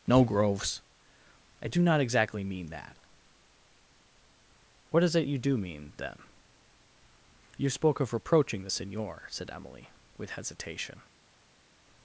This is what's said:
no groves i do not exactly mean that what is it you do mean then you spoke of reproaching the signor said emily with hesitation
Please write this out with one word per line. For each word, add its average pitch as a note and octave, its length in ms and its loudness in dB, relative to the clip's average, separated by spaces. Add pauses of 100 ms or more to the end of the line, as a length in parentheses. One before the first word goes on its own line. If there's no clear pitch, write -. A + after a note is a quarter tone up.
no B2+ 160 8
groves G#2 580 0 (800)
i - 60 -6
do E3+ 140 2
not E3 200 6
exactly A2+ 420 2
mean F#2 260 -6
that - 280 -12 (1900)
what E3+ 140 4
is E3 120 0
it E3 120 2
you C#3+ 100 -2
do B2+ 220 2
mean D2+ 380 -6
then C2 180 -8 (1400)
you C3+ 120 0
spoke D3 300 2
of B2+ 140 -2
reproaching A#2+ 500 2
the F#2+ 80 -10
signor G2 640 -6
said - 200 -10
emily C2 440 -14 (240)
with G#2 140 -8
hesitation - 680 -10 (1040)